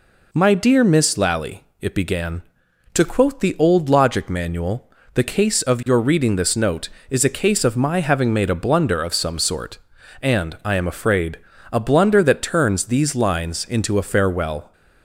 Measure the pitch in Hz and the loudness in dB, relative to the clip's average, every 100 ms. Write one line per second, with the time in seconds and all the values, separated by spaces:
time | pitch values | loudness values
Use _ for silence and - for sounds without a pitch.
0 | _ _ _ 151 196 196 233 269 233 156 | _ _ _ 2 2 4 4 4 6 4
1 | 151 - 92 82 69 - _ _ - - | 2 0 0 0 -6 -12 _ _ -4 -4
2 | 87 90 85 82 - _ _ _ _ - | -2 -4 -4 -8 -12 _ _ _ _ 0
3 | 165 - 277 277 185 - 160 180 143 139 | 0 2 0 2 -4 2 2 2 4 4
4 | 131 101 - 90 85 85 85 117 _ _ | 4 0 -4 -6 -4 -4 -4 -6 _ _
5 | _ - - - 214 - - 123 123 123 | _ -4 -2 0 0 0 -2 -4 0 2
6 | 117 170 123 95 87 113 107 82 - - | 2 0 0 0 -2 0 -2 -2 -10 -16
7 | - 131 131 - 196 208 127 113 139 180 | -6 -2 -2 0 -2 0 0 0 -2 -2
8 | 147 139 123 110 101 90 110 160 139 82 | 0 0 2 0 0 -2 0 0 0 -2
9 | 85 - 85 82 - 80 57 - _ - | -4 -4 -6 -4 -4 -6 -10 -16 _ -20
10 | - - 135 113 80 - 104 98 87 - | -20 -8 -2 -2 -2 -8 -4 -2 -2 -2
11 | 110 98 82 - - - - 120 107 147 | 0 0 -2 -8 -20 -20 -6 -4 2 2
12 | 208 208 151 127 - 170 127 95 - 127 | 4 4 4 2 0 0 0 0 0 0
13 | 147 123 107 85 82 82 - 120 101 101 | 0 0 0 0 -4 -8 -4 -4 -2 -2
14 | 92 104 95 90 80 76 - _ _ _ | 0 0 0 -2 -4 -6 -12 _ _ _